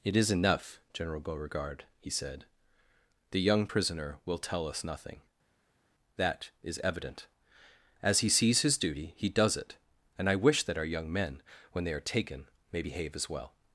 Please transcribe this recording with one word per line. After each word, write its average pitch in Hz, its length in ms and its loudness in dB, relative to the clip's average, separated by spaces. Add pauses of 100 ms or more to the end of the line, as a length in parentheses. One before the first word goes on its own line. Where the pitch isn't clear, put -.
"It 101 120 0
is 107 160 6
enough, 92 500 4 (120)
General 80 260 -6
Beauregard," 73 680 -6 (140)
he - 100 -10
said. - 360 -6 (840)
"The 95 120 2
young 104 260 4
prisoner 80 600 -2
will 85 140 -2
tell 87 280 -4
us - 180 -6
nothing. - 380 -10 (920)
That - 360 -2 (120)
is - 160 -6
evident. - 480 -4 (720)
As 101 200 4
he 110 80 2
sees 117 320 6
his 143 180 2
duty 78 380 -4
he 104 120 0
does 107 280 4
it, - 200 -10 (400)
and 95 140 2
I 98 60 4
wish 143 260 4
that 80 160 -4
our 78 60 -2
young 80 280 -4
men 87 300 -2 (300)
when 90 100 -2
they 85 100 -2
are 71 80 -4
taken 76 460 -4 (240)
may 85 120 -2
behave 78 360 -6
as 78 140 -6
well. 69 260 -8 (200)